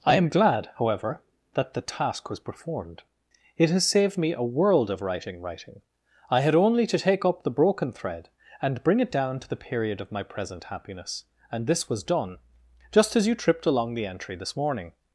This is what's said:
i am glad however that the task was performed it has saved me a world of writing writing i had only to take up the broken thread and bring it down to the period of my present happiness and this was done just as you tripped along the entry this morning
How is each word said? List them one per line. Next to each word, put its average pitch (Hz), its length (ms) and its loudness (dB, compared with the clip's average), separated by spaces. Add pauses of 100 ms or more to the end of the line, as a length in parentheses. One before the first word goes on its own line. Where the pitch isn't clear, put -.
i - 120 6
am 170 140 4
glad 151 480 4
however 113 440 -2 (320)
that - 220 -2
the - 60 -2
task - 480 -6
was 101 100 -8
performed 90 640 -10 (520)
it 165 140 4
has 180 180 2
saved 202 300 2
me 165 160 0
a - 80 -6
world 131 480 2
of 95 140 -4
writing 92 400 -6
writing - 400 -12 (480)
i 123 100 4
had 151 140 2
only 220 320 4
to 185 120 0
take 190 280 2
up 180 160 0
the 147 80 -2
broken 147 420 2
thread 85 380 -10 (320)
and 135 220 -2
bring 208 160 4
it 254 120 0
down 131 280 -2
to - 80 -18
the - 80 -6
period 110 440 -4
of 98 120 -10
my 101 100 -4
present 92 420 -8
happiness - 600 -12 (280)
and 117 140 -4
this 160 240 -2
was 110 120 -2
done 110 360 -4 (540)
just 214 220 4
as 214 120 4
you 233 80 2
tripped 165 320 0
along 120 260 2
the 113 140 -2
entry 92 300 -10
this 92 200 -10
morning 131 360 -4 (220)